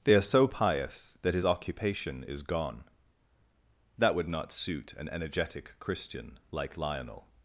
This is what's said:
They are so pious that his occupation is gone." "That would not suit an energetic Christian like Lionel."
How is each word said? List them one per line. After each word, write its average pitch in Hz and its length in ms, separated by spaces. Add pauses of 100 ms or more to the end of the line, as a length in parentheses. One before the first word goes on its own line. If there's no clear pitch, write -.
They 139 120
are 101 120
so 131 200
pious 82 760
that 90 100
his 90 120
occupation 87 840
is 71 160
gone." 71 420 (1120)
"That 110 160
would 85 140
not 82 240
suit - 460
an 78 100
energetic 80 720
Christian 64 580 (140)
like 71 240
Lionel." 69 520 (160)